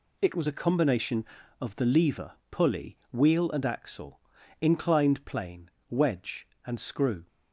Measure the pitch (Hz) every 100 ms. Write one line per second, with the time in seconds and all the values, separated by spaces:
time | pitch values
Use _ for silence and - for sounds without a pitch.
0 | _ _ 185 180 147 143 175 180 151 123
1 | - 113 110 - - _ 113 - 123 143
2 | 165 101 76 - _ - 165 92 71 -
3 | _ 117 147 165 175 147 127 - - -
4 | 76 - _ _ - _ 160 165 - 156
5 | 143 143 - 123 90 87 87 _ _ 120
6 | 127 92 - - - _ - 120 - -
7 | 139 92 87 _ _